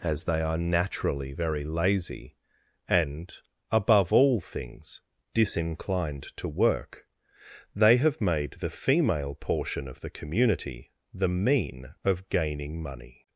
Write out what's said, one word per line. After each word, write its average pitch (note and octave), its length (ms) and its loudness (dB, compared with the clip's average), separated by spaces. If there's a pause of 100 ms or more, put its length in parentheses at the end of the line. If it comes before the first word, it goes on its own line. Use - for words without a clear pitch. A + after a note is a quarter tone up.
As D#2 220 0
they D#2+ 180 0
are D#2+ 160 0
naturally E2+ 760 0
very D#2 340 -2
lazy, E2 720 -2 (500)
and D#2+ 460 0 (380)
above G#2 420 4
all B2+ 280 6
things - 600 -10 (320)
disinclined E2 1040 0
to - 100 -6
work, D#2+ 600 -2 (680)
they A2 220 6
have C#3 240 0
made D#2 320 0
the - 160 -4
female E2+ 680 0
portion D2+ 520 -4
of B1+ 140 -12
the D#2 80 -8
community D#2 840 -2 (220)
the F#2 140 0
mean F2+ 680 0 (100)
of F#2 240 0
gaining D#2 520 -2
money. B1+ 440 -10 (100)